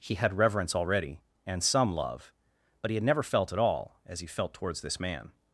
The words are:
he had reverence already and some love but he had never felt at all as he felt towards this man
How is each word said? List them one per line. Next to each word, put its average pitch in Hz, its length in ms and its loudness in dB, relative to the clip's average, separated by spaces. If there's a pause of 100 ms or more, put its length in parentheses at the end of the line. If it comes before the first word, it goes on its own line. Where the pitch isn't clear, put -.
he - 120 -2
had 98 200 0
reverence 101 400 2
already 87 460 0 (240)
and 92 180 -2
some 127 300 4
love 64 400 -4 (480)
but 110 80 -4
he 110 60 -2
had 107 80 0
never 147 180 2
felt 107 320 0
at 90 60 -2
all 80 480 0
as 87 140 -10
he 87 60 -10
felt 92 280 -4
towards 87 260 -6
this - 180 -6
man 85 340 -6 (220)